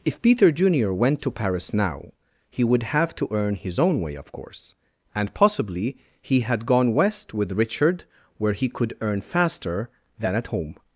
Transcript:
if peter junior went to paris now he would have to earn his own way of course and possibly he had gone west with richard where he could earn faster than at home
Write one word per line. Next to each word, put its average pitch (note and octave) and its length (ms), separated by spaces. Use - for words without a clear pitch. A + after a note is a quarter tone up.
if - 160
peter A3+ 320
junior D3 400
went A#2+ 300
to B2 100
paris F#2 440
now E2+ 380
he - 140
would A#2+ 200
have D#3 320
to C#3+ 160
earn G#2 220
his F#2 260
own D#3 220
way D2+ 160
of C#2+ 160
course - 420
and G#2 220
possibly A2 640
he C3 200
had A2+ 240
gone B2 280
west F#3+ 400
with G2 240
richard D#3 460
where G#2+ 160
he A#2+ 160
could A#2 320
earn G#2 220
faster A#2 680
than G#2+ 200
at A#2 120
home E2+ 300